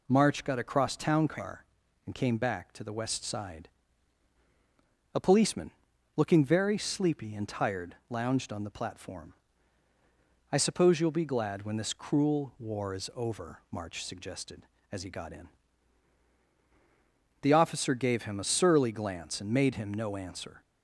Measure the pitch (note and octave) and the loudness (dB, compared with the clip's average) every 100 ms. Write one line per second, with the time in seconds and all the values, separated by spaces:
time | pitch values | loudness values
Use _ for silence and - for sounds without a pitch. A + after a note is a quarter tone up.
0 | - C3 C#3+ - - B2+ A2+ C#3+ B2+ - | 4 6 6 2 -4 -4 0 2 2 0
1 | - D#3 D#3 - F#2 F2+ _ _ _ _ | 2 2 2 -2 -10 -12 _ _ _ _
2 | - - C3 A2+ B2 F#2+ - - G#2+ G#2+ | -14 -2 0 2 0 -4 -10 -14 -10 -8
3 | A2 - - A#2 G2 D#2+ F2 _ _ _ | -6 -6 -6 -8 -8 -12 -18 _ _ _
4 | _ _ _ _ _ _ _ _ _ _ | _ _ _ _ _ _ _ _ _ _
5 | _ - - G3+ G#3 - D2 _ _ _ | _ -2 6 6 6 0 -10 _ _ _
6 | _ - D3+ E3 C3 F3 G3 G#3 - - | _ 0 6 6 6 4 2 -2 -4 0
7 | F#3 D3 G#2+ G#2 G#2 - B2 F#2+ F2 - | 0 0 -6 -8 -8 -2 -2 -2 -8 -16
8 | _ A#2 B2 C3 - G#2 G#2 - A2+ - | _ -4 0 0 -2 -8 -8 -6 -8 -8
9 | - F2+ E2 - _ _ _ _ _ _ | -14 -14 -16 -20 _ _ _ _ _ _
10 | _ _ _ _ _ C#3+ - - F3+ D#3 | _ _ _ _ _ 0 0 6 6 6
11 | E3 D#3 D#3 B2 G#2+ G2+ G#2 G#2+ G#2+ - | 2 0 -2 -2 -2 -6 -4 -4 -4 -8
12 | - C#3+ D3 D3 C3+ - A2+ G#2 G2+ F#2+ | 0 2 2 0 -4 -10 -8 -4 -4 -6
13 | - - A#2 G#2 E2 - _ - E2+ - | -8 -6 -6 -6 -12 -16 _ -10 -10 -10
14 | - F2+ F#2+ E2+ - E2 - _ _ G2+ | -10 -10 -12 -12 -14 -16 -20 _ _ -10
15 | F#2 F2+ E2 F2+ E2+ _ _ _ _ _ | -8 -10 -10 -14 -18 _ _ _ _ _
16 | _ _ _ _ _ _ _ _ _ _ | _ _ _ _ _ _ _ _ _ _
17 | _ _ _ _ C#3 D3+ E3 D#3 - B2 | _ _ _ _ 4 4 4 0 -2 0
18 | B2+ A#2 G#2+ G2+ F#2 - F3+ D#3 B2 G#2+ | 0 -2 -4 -6 -2 4 6 6 4 -2
19 | G#2 F2+ D#2+ - G2+ B2+ C3+ B2 G#2 G#2 | -6 -6 -8 -8 0 2 2 0 -6 -4
20 | A2 G2+ F2+ - - - _ _ | -4 -6 -8 -10 -14 -16 _ _